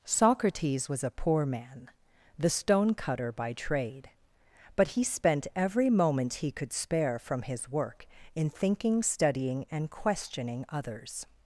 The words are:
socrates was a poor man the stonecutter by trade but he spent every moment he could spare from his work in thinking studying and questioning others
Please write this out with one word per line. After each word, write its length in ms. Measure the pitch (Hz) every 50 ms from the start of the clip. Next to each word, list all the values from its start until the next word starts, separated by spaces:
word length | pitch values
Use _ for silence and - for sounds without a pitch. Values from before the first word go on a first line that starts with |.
| _
socrates 800 | - - - 226 226 - - - 202 - - 165 147 135 131 -
was 160 | - 143 127 -
a 60 | 123
poor 360 | _ - - 170 160 156 147
man 440 | 135 127 117 120 123 131 - - - _ _ _ _ _ _ _ - -
the 120 | - 147 170
stonecutter 800 | - - - - 202 196 208 220 220 - - - 131 123 127 120
by 220 | 110 - 117 117 120
trade 560 | - - - 151 143 127 110 131 135 - - _ _ _ _ _ _ _ _ _ - - - -
but 140 | - 196
he 160 | - - 247 247
spent 440 | - - - - 170 151 143 - - -
every 340 | 185 185 190 196 240 262 269
moment 460 | 233 196 175 160 143 131 127 123 -
he 160 | - - 147
could 220 | - - 143 123 -
spare 440 | - - _ 165 165 156 135 120
from 260 | 117 - - 139 127 113
his 260 | - 127 120 - 123
work 360 | 131 151 131 110 - _ - - - - - - -
in 140 | 160 156 151
thinking 540 | - - - 190 202 - - 226 226 226
studying 640 | 226 - - - 165 147 127 131 131 131 127 135 135 _
and 200 | 156 151 156 156
questioning 760 | - - - 214 202 - - - - - 120 120 120 123 131 -
others 580 | - 147 139 123 110 113 120 - - - - - - _ _